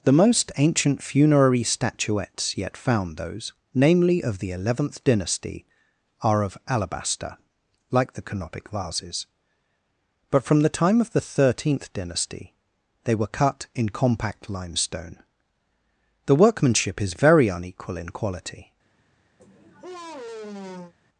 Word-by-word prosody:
The 130 - +4
most 200 - +5
ancient 145 -1 +2
funerary 135 -3 +5
statuettes 105 -3 -2
yet - - -6
found 95 -11 -2
those, 100 +7 -9 0.2
namely, 175 +6 +4
of 115 -7 -4
the 95 -1 -7
Eleventh 120 +11 -4
Dynasty 105 -11 -1 0.6
are 105 -1 +2
of 100 -3 -5
alabaster, - - -4 0.5
like 125 0 +1
the - - -12
canopic 100 -2 -11
vases; - - -6 1.0
but 140 -3 +3
from 150 +5 +4
the 155 -1 +2
time 190 +8 +4
of 225 -1 -4
the - - +1
Thirteenth 140 +1 0
Dynasty, 85 -4 -6 0.5
they 115 - 0
were 110 -1 -1
cut 140 +6 -1
in 115 -3 -2
compact 115 -1 -2
limestone. 90 -4 -5 1.0
The 140 - +5
workmanship 140 - +4
is 100 -4 -3
very 150 - +6
unequal 90 0 -8
in 85 0 -10
quality. 95 -3 -9
120 Hz, 115 wpm, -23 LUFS, 100-145 Hz, 1.0 s, very